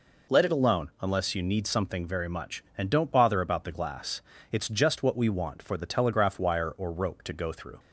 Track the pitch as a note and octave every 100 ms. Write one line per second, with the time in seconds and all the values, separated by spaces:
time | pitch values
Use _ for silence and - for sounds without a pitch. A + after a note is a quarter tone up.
0 | _ _ _ C3+ F3 D3+ B2+ F#2 E2+ _
1 | F#2+ F#2+ - G2 F2+ G#2+ G#2 A2+ G2 F#2
2 | E2+ F#2 F2 E2+ - - _ - B2+ D3
3 | E3 C3+ A#2 G2 F2 E2+ - E2 D#2+ C2
4 | - - _ - - A2 - G#2 D3+ -
5 | C3 - A#2 F#2+ D#2+ C2 - F2+ F2 -
6 | B2 A2 G2+ - F2+ E2+ D#2+ - F2+ E2
7 | F#2 - - D#2 E2 D#2+ - - _